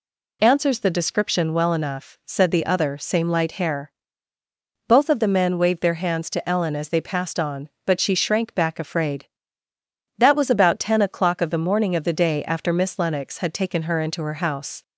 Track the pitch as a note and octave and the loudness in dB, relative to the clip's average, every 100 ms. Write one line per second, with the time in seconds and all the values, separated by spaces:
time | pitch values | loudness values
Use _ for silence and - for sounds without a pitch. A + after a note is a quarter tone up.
0 | _ _ _ _ A3 C#4+ C#4+ A#3+ F#3+ E3+ | _ _ _ _ 4 4 2 0 0 0
1 | E3 - G#3 - D#3+ D#3+ E3+ E3 D3+ C3+ | -2 -2 -2 -2 0 0 0 0 -2 -6
2 | - _ - - F3+ E3+ - F3+ D3 C#3+ | -14 _ -10 0 2 2 0 0 0 -4
3 | - F3 E3+ E3+ E3 - F3 C#3+ C#3+ _ | -2 -2 0 0 -2 -2 -4 -4 -8 _
4 | _ _ _ _ _ _ _ _ _ B3+ | _ _ _ _ _ _ _ _ _ 4
5 | D4 C4 G#3 F#3+ F3+ F3+ F3 F3 E3+ E3 | 4 0 2 2 2 2 2 2 0 0
6 | F3+ E3 E3 F3 - F3+ E3 D3 D3+ E3 | -2 -2 -4 -6 -2 -2 0 -4 -2 -2
7 | - F3+ F3+ - D3+ C#3 D3 _ - F3+ | -2 -6 -4 -4 -4 -4 -10 _ -2 0
8 | - F#3+ - G#3+ A3+ - D#3+ - D3+ E3+ | 0 -2 0 0 0 -2 -2 -2 -4 -2
9 | D#3 C#3+ - _ _ _ _ _ _ _ | -2 -4 -12 _ _ _ _ _ _ _
10 | _ - B3 C#4+ C4+ G3+ F3+ - - A3 | _ 2 4 4 2 4 4 2 0 2
11 | G3+ - F3+ F3+ D#3+ D#3+ E3 G#3 G3+ F3 | 2 2 0 0 -2 0 0 0 0 0
12 | D3+ E3 E3+ D3+ - E3 - E3+ F#3 - | -2 0 0 0 -4 -4 -2 0 -2 -2
13 | E3+ D3+ C3+ - E3 - F#3+ E3 D#3+ E3 | -4 -4 -8 -6 -6 -4 -4 -2 -2 -2
14 | D#3+ D#3+ D3+ D3+ E3 C#3 - - _ | -2 -4 -6 -4 -4 -4 -10 -16 _